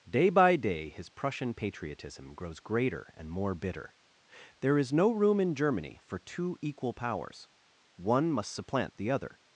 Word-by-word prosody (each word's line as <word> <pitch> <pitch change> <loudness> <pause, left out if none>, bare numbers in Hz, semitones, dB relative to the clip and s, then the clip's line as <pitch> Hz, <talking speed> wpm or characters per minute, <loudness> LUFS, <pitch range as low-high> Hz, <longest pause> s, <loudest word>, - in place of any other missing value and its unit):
Day 190 - +5
by 180 -3 +8
day 80 - -2
his - - -14
Prussian 130 -3 -4
patriotism 75 - -9
grows 80 0 -11
greater 120 +4 -2
and 80 -2 -15
more 95 +3 -3
bitter; 90 +1 -8 0.7
there 140 +2 +3
is 140 -3 +1
no 180 +9 +5
room 210 -2 +4
in 180 -3 +2
Germany 140 - -1
for - - -9
two 175 0 -6
equal 135 -5 -5
Powers, 120 -1 -7 0.5
one 125 - +2
must - - -2
supplant - - -3
the - - -3
other. - - -4
130 Hz, 165 wpm, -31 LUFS, -, 0.7 s, by